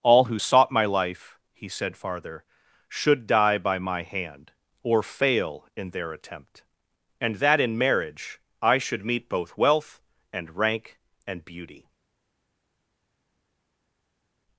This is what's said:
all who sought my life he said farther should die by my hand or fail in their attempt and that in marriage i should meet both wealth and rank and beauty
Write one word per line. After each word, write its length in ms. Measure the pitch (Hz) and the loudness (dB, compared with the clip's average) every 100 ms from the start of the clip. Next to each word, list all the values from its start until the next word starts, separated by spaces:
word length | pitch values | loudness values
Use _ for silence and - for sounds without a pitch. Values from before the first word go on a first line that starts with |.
all 220 | 120 123 | 8 6
who 140 | 120 110 | 6 -2
sought 340 | - 131 131 | 4 4 6
my 160 | 123 107 | 2 2
life 540 | 98 90 90 - _ _ | 0 -2 -6 -18 _ _
he 160 | _ 98 | _ -14
said 280 | - 98 - | -8 -8 -8
farther 480 | 95 90 82 80 _ _ _ _ _ | -10 -8 -10 -16 _ _ _ _ _
should 380 | - 151 139 110 | -4 2 2 4
die 300 | 113 104 104 | 4 4 2
by 220 | 95 92 | -2 -2
my 240 | 92 90 | -4 -6
hand 480 | 85 98 85 69 73 _ _ _ | -6 -8 -10 -14 -20 _ _ _
or 180 | 120 113 | 0 0
fail 680 | - - 139 120 85 71 _ - | 0 -2 0 2 -2 -8 _ -12
in 140 | 95 | -8
their 200 | 92 85 | -8 -8
attempt 520 | 78 - 78 _ - _ _ _ _ _ _ | -10 -14 -16 _ -20 _ _ _ _ _ _
and 160 | 117 101 | -6 0
that 240 | 143 151 | 2 2
in 160 | 123 113 | 0 0
marriage 640 | 131 120 78 76 - - _ _ | 0 0 -4 -12 -18 -18 _ _
i 160 | 113 131 | 2 2
should 280 | - 117 | 0 -6
meet 240 | 107 120 _ | -4 -6 _
both 280 | 92 85 - | -6 -6 0
wealth 440 | 123 151 - - _ _ _ | 2 2 -2 -20 _ _ _
and 240 | 95 80 82 | -10 -10 -2
rank 420 | 110 110 - _ _ _ | -2 -2 -10 _ _ _
and 200 | - 90 | -12 -12
beauty 420 | 80 85 82 73 _ _ _ _ _ _ _ _ _ _ _ _ _ _ _ _ _ _ _ _ _ _ _ _ _ _ _ | -12 -14 -14 -18 _ _ _ _ _ _ _ _ _ _ _ _ _ _ _ _ _ _ _ _ _ _ _ _ _ _ _